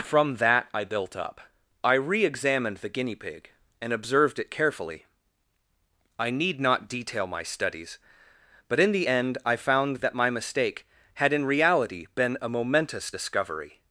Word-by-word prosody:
"From 150 -4 +2
that 120 +1 +5
I 105 - -2
built 95 -1 -5
up. - - -8 0.4
I 125 - +6
re 175 +11 +3
examined 135 - 0
the 95 - -9
guinea 125 -1 -4
pig, - - -13 0.3
and 115 0 -4
observed 125 +5 +2
it - - -6
carefully. - - -2 1.1
I 115 +1 0
need 145 +5 -1
not 130 -1 +2
detail 125 -2 -5
my - - -7
studies. 85 +1 -5 0.7
But 120 - 0
in 200 - +6
the 190 -7 +1
end 125 0 +1
I 120 0 +3
found 135 +2 +1
that 125 - -2
my 125 0 +3
'mistake' 115 -3 -3 0.3
had 140 0 +3
in 145 -1 +1
reality 140 - +3
been 125 0 +1
a 115 - -5
momentous 125 +6 -1
discovery. - - -5
125 Hz, 160 wpm, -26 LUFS, 120-140 Hz, 1.1 s, I